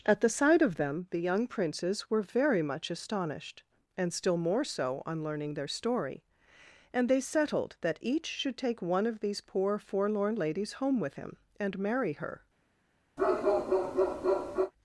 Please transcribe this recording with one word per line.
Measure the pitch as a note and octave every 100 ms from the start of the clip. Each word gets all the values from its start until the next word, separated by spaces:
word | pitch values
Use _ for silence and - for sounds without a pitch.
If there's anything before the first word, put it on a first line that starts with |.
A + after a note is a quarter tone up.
At | - G#3
the | A#3
sight | - C#4+ E4
of | C#4+ D#3+
them | C#3+ D3+ F3+
the | E3+
young | F3 F#3+
Princes | A#3+ - E3+ - F3 G#3 -
were | A3
very | F#3+ A#3+ D4 G3+
much | D3+ C#3 -
astonished, | E3+ - G#3 E3 C#3+ - - _ _ _
and | - F3+
still | - F#3+ F3
more | E3 G#3+
so | D4+ - B2+ C3+
on | - E3
learning | D3+ D3+ D3
their | D3 C#3+
story; | - A#3 A#3+ C#3 - _ _ _ - - - _
and | B3 A#3+
they | C4+
settled | - D#4 D4+ E3+ - -
that | E3+ D#3
each | A3+ D4+
should | - - C#4 A3+
take | C4 A#3
one | E3+ F3+
of | A3+ A3
these | G#3 G3+
poor | - G3 G3 G3+
forlorn | - G3 G3+ G#3+ G3+
ladies | A3+ D#3 D#3+ G#3+
home | - C4+ C4
with | C#3
him, | - - - _ _
and | G3+ F#3
marry | G3 B3+ G#3
her. | C#3+ - - _ _ _ _ _ _ _ - F#3+ F3 G3+ G3+ - F#3 - F#3 F#3 - F3+ F#3+ - - F#3+ _